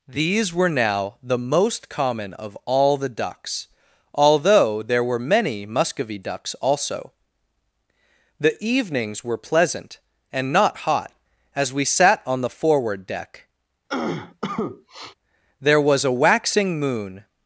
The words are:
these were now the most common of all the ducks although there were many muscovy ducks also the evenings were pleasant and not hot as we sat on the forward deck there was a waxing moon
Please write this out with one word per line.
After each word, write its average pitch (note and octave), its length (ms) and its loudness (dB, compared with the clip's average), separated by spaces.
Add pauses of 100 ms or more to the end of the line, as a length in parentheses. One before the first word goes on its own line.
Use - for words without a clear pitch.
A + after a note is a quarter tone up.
these E3+ 460 0
were F3+ 160 2
now G#2 520 0
the B2+ 160 -2
most D3+ 520 0
common A2+ 440 -4
of G#2 220 -12 (100)
all C#3 320 2
the C3+ 120 -6
ducks - 580 -8 (460)
although D3 680 4
there A#2+ 220 0
were B2 160 -2
many C3+ 460 0
muscovy A2 520 -4
ducks F#2+ 380 -8
also - 560 -2 (1300)
the D#3 240 2
evenings E3 600 -2
were A#2 140 -2
pleasant - 640 -2 (340)
and C3 180 -4
not F#3+ 260 2
hot C#3 360 -4 (420)
as C3+ 180 -2
we C#3 120 -2
sat F#3 400 4
on C3 160 -2
the B2 80 -2
forward A#2 560 0
deck - 400 -10 (2250)
there D3 220 4
was C#3+ 240 4
a C3+ 80 2
waxing F3+ 680 2
moon G#2+ 460 -4 (220)